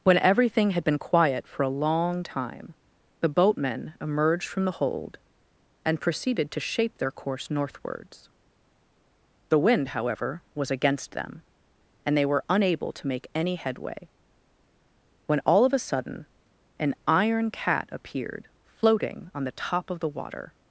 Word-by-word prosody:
When 185 -2 +8
everything 210 +2 +5
had 175 -2 -1
been 150 -1 +3
quiet 160 -4 +3
for - - -6
a 135 0 0
long 165 +4 +1
time, 135 +1 -7 0.5
the 165 - +2
boatmen 150 - +2
emerged 155 +3 +1
from 190 +3 -2
the 185 -2 -2
hold, - - -3 0.7
and 160 -2 +1
proceeded 170 - 0
to - - -4
shape 230 0 -1
their 135 - -1
course 135 +2 -7
northwards. 145 -2 -6 1.2
The 155 - +6
wind, 190 - +4
however, 135 +7 -3
was 140 -2 -3
against 140 +1 +1
them, - - -8 0.6
and 145 0 +2
they 145 - +4
were 145 0 +1
unable 185 -3 +2
to - - -8
make 130 -1 -4
any 175 +3 0
headway; 130 -7 -7 1.2
when 150 -1 +3
all - - +7
of 265 - +2
a - - +6
sudden 255 - -4 0.5
an - - 0
iron 225 +1 +4
cat - - 0
appeared - - -8
floating 220 -5 +1
on 140 - -4
the 130 - -3
top 175 +7 -3
of 180 - -5
the 160 -1 -1
water. 145 - -10
160 Hz, 150 wpm, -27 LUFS, 140-185 Hz, 1.2 s, When